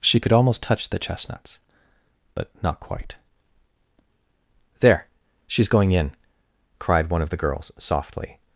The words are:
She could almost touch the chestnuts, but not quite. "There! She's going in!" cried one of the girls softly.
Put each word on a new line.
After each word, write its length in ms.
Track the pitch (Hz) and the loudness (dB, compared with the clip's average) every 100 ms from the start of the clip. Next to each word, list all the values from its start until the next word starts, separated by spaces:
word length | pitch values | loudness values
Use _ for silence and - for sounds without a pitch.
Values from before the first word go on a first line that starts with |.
She 180 | - 117 | 2 0
could 140 | - | 4
almost 300 | 113 127 113 | 4 4 0
touch 260 | - 113 - | -2 -2 -2
the 100 | - | -8
chestnuts, 600 | - 85 - - - - _ _ _ _ _ _ _ | -6 -8 -8 -10 -14 -18 _ _ _ _ _ _ _
but 160 | - - _ | -10 -10 _
not 180 | 90 78 | -6 -6
quite. 360 | - - - - _ _ _ _ _ _ _ _ _ _ _ _ _ _ _ _ | -10 -10 -10 -16 _ _ _ _ _ _ _ _ _ _ _ _ _ _ _ _
"There! 280 | 123 92 - _ _ _ _ | 4 4 -2 _ _ _ _
She's 200 | - 107 | 0 2
going 240 | 107 98 | 4 4
in!" 200 | 90 73 - _ _ _ _ _ _ | 2 0 -8 _ _ _ _ _ _
cried 320 | - 82 80 | 0 0 2
one 140 | 85 | -2
of 80 | 78 | -2
the 120 | 78 | -2
girls 280 | 76 71 - - | -4 -4 -10 -10
softly. 580 | - 76 - - - - _ | -4 -4 -4 -12 -12 -16 _